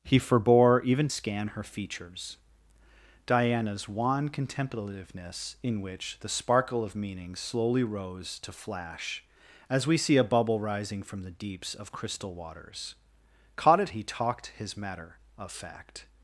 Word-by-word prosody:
He 130 - +6
forbore 120 0 +7
even 130 +4 +3
scan 105 -6 -3
her 105 0 -8
features. 90 -3 -9 0.9
Diana's 115 -4 +2
wan 130 +7 0
contemplativeness, 100 - -7
in 115 -5 -2
which 95 -1 -8
the - - -10
sparkle 125 -2 +2
of 100 - -11
meaning 95 -3 -8
slowly 120 +6 0
rose 95 -6 -6
to - - -11
flash, - - -8 0.4
as 135 +2 +1
we 165 +1 +6
see 150 -2 +5
a 130 - +8
bubble 115 -3 +3
rising 105 -1 -4
from 100 -1 -10
the 95 - -12
deeps 95 +1 -8
of - - -14
crystal 100 -3 -7
waters, 80 -2 -11 0.6
caught 160 +6 +8
at 200 - 0
he 110 -8 -7
talked 120 +3 -4
his 105 -2 -8
matter 90 -5 -10 0.2
of - - -12
fact. - - -13
110 Hz, 145 wpm, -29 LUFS, 95-125 Hz, 0.9 s, a